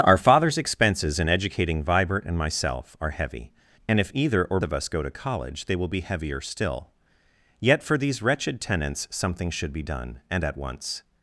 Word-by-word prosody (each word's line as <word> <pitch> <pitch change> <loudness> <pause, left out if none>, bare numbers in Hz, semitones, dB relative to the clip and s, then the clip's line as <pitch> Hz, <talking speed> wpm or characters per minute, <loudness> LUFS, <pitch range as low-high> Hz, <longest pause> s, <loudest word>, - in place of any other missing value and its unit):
Our 95 0 +9
father's 155 - +7
expenses 100 - +2
in 85 -1 +2
educating 90 -3 +1
Vibert 95 +5 +2
and 85 - -4
myself 75 -6 -2
are - - -3
heavy, - - -7 0.4
and 110 -1 +4
if 100 - +1
either 135 -11 +3
or 95 +1 0
of - - -2
us - - -1
go - - -3
to - - -6
college - - -6
they 95 - 0
will 90 0 -2
be 95 - -2
heavier 80 -8 -5
still. - - -5 0.7
Yet 140 +7 +5
for 155 - +2
these 140 -5 -2
wretched 130 -2 +1
tenants 75 -9 -2
something 90 -1 -3
should 80 -2 -4
be 80 - -6
done, 60 -5 -8
and 90 -2 -1
at 70 -2 -3
once." 70 -3 -6
90 Hz, 190 wpm, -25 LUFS, 75-110 Hz, 0.7 s, Our